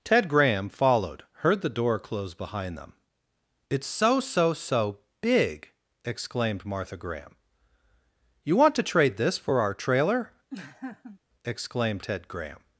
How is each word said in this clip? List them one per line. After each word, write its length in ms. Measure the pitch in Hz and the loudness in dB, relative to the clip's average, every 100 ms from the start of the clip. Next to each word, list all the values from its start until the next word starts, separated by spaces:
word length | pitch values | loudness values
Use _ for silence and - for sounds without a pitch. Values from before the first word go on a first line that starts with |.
Ted 240 | - 233 185 | 4 2 4
Graham 420 | 147 143 98 98 | 4 4 2 -4
followed, 540 | - 135 120 90 69 - - | 2 4 4 2 -8 -20 -2
heard 220 | 156 202 | 0 2
the 80 | 160 | -2
door 300 | 113 120 107 | 0 0 0
close 340 | - 107 95 | -2 -6 -6
behind 440 | 85 95 104 92 78 | -10 -8 -6 -6 -10
them. 160 | 71 _ _ _ _ _ _ _ _ | -14 _ _ _ _ _ _ _ _
"It's 180 | 139 - | -6 -4
so 320 | - 220 262 | 0 2 2
so 360 | 262 - 165 | 0 2 2
so 420 | 156 - 127 104 101 _ _ | 0 -2 0 0 -4 _ _
big," 480 | 226 247 107 76 - _ _ _ | 0 2 2 -4 -18 _ _ _
exclaimed 640 | - 117 - 123 113 98 | -10 -8 -6 -2 -2 -2
Martha 320 | 104 98 90 95 | -6 -6 -6 -8
Graham. 380 | 87 78 69 _ _ _ _ _ _ _ _ _ _ _ | -8 -10 -12 _ _ _ _ _ _ _ _ _ _ _
"You 120 | 143 | 0
want 180 | 190 302 | 4 4
to 80 | 294 | 4
trade 340 | 180 175 139 98 | 0 4 2 2
this 200 | 135 - | -2 -2
for 240 | - 127 | 0 2
our 140 | 104 | 0
trailer?" 560 | 98 - 131 160 247 220 _ _ 214 170 - 262 - 240 196 _ _ | -2 0 2 2 0 -4 _ _ -16 -16 -16 -16 -16 -20 -20 _ _
exclaimed 600 | - 117 - 123 113 101 | -10 -8 -6 -2 0 -2
Ted 260 | - 95 - | -4 -8 -6
Graham. 340 | 90 76 69 _ | -10 -10 -14 _